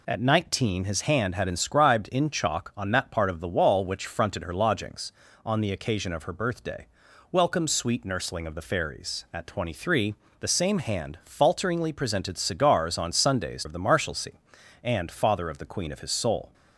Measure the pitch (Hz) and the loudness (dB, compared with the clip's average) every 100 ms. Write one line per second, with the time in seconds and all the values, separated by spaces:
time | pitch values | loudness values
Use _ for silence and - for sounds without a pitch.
0 | - 104 127 165 - - 117 90 95 98 | -4 0 4 4 2 0 2 2 0 -2
1 | - 147 95 92 92 87 - 143 147 117 | 2 2 2 0 -2 0 0 4 6 4
2 | 92 127 151 - 90 78 - - 98 123 | 2 -2 0 0 0 -2 -6 -6 2 2
3 | - - 95 85 87 123 170 98 92 95 | 2 0 0 0 -2 4 4 4 2 -4
4 | - - 107 95 85 87 110 101 60 50 | -6 0 0 0 -4 0 2 2 -4 -12
5 | - _ - - - 110 104 95 - 104 | -14 _ -20 -12 -4 0 0 -2 -2 -2
6 | 92 82 - 87 117 113 78 - - _ | -2 -6 -8 -4 -4 -4 -8 -10 -14 _
7 | _ - _ 180 175 185 160 - 120 123 | _ -20 _ 2 2 2 0 0 0 -2
8 | 95 92 - 85 82 80 - 95 78 64 | -2 -4 -4 -6 -6 -8 -2 -2 -2 -6
9 | - - - 87 - - 85 76 175 156 | -8 -10 -8 -12 -8 -6 -6 -6 0 0
10 | 104 104 _ _ 107 - 180 208 117 98 | 0 -4 _ _ -2 0 2 0 0 -4
11 | 73 80 - - 147 180 190 170 160 147 | -4 -12 -18 4 4 4 -2 0 -2 -2
12 | 127 101 90 90 - 87 143 98 82 - | -2 -2 -4 -6 -6 2 4 6 2 -2
13 | 85 - 143 131 71 62 76 82 101 151 | 0 2 2 2 -2 -6 -8 -4 2 2
14 | - 71 - - _ - - - 120 113 | 2 -6 -10 -14 _ -20 -20 -10 -2 -2
15 | 85 - 117 98 85 73 80 - 80 69 | -2 2 2 4 -2 -6 -8 -6 -6 -8
16 | 80 - 117 95 - _ _ | -6 -2 0 -2 -6 _ _